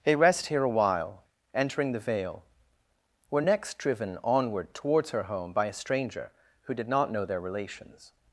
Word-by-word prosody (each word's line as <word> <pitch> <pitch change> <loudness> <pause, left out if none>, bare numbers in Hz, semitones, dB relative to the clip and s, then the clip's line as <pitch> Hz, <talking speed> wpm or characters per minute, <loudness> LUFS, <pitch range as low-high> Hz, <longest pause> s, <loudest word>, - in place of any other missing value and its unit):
They 150 - +6
rest 175 +3 +6
here 145 -3 +1
a 130 - +3
while, 100 -7 +1 0.3
entering 135 +1 +1
the 115 - -3
Vale 105 -4 -4 0.9
were 145 +1 +2
next 205 +7 +2
driven 110 -9 -2
onward 120 -3 +1
towards 155 +1 +1
her - - -1
home 90 -1 -6
by 105 +2 +2
a 105 - -6
stranger 130 0 -3 0.3
who 130 - -4
did 120 -1 -6
not 140 +1 +3
know 105 -3 -2
their 90 - -3
relations. 95 +2 -9
125 Hz, 175 wpm, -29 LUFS, 105-145 Hz, 0.9 s, They